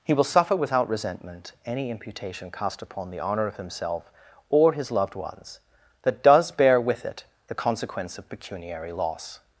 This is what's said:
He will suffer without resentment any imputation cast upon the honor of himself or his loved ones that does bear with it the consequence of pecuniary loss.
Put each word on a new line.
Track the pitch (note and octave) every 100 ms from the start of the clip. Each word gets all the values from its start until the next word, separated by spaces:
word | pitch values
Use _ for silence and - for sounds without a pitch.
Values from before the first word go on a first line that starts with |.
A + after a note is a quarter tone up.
He | -
will | C#3+
suffer | - F3+ E3+
without | F#3+ C#3+ C3 G#2
resentment | G#2+ G2+ F2+ F2+ F2 F2+ _
any | - B2 C3
imputation | A2 - G#2 G2 F2+ F#2
cast | - G2+ -
upon | - - F#2
the | F2+
honor | F2 G#2+ G#2+
of | -
himself | F2+ - E2+ E2+ - _ - _ _
or | D3 D#3+
his | D3 C3+
loved | A2 G2
ones | G2 D#2+ - - - _ _ _ _
that | C3 B2
does | C#3+ D3 E3+
bear | - C3+ B2+
with | A#2+ A#2+
it | - - - _ _
the |
consequence | A2+ B2 A2+ A#2+ - F2+ -
of | F#2
pecuniary | - - F#2+ F2 E2 E2+
loss. | E2+ E2 D2+ - - _ _